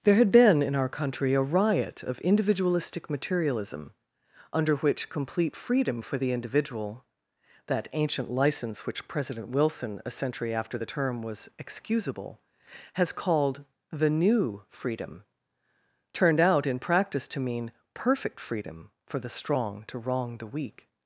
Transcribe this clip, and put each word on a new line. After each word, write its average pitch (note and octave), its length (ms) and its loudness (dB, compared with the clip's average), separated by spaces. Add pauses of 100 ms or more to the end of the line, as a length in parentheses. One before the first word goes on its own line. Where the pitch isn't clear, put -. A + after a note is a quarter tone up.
There G3+ 120 8
had G#3 160 6
been G#3 320 8
in C#3 100 0
our C3+ 160 2
country C3+ 460 0
a C3+ 80 4
riot E3 580 0
of - 200 -6
individualistic F#3 840 2
materialism, C3+ 880 -2 (580)
under D#3 260 2
which C#3+ 320 0
complete D#3 460 -2
freedom F#3+ 460 0
for - 160 -6
the B2+ 140 0
individual A#2 720 -2 (640)
that B2 260 -2
ancient D3 380 -2
license B2+ 560 0
which - 200 -6
President A#2+ 420 -6
Wilson C3 540 0
a - 60 -6
century A#2+ 460 -4
after A2+ 240 -4
the G#2+ 80 -4
term B2 400 -4
was A2 340 -8
excusable C#3+ 840 -6 (540)
has F3+ 180 0
called C#3+ 540 0 (260)
the D3+ 200 2
"New" D#3+ 580 2
Freedom G#2 540 -8 (880)
turned E3 260 4
out E3 280 4
in B2+ 120 -2
practice F3 500 0
to - 100 -6
mean A#2+ 320 -4 (240)
perfect - 440 -2
freedom F2 520 -8 (160)
for C#3 120 -4
the A#2+ 120 -8
strong A2 560 -2
to - 100 -10
wrong B2 400 -4
the A2 100 -10
weak. B2 400 -8 (180)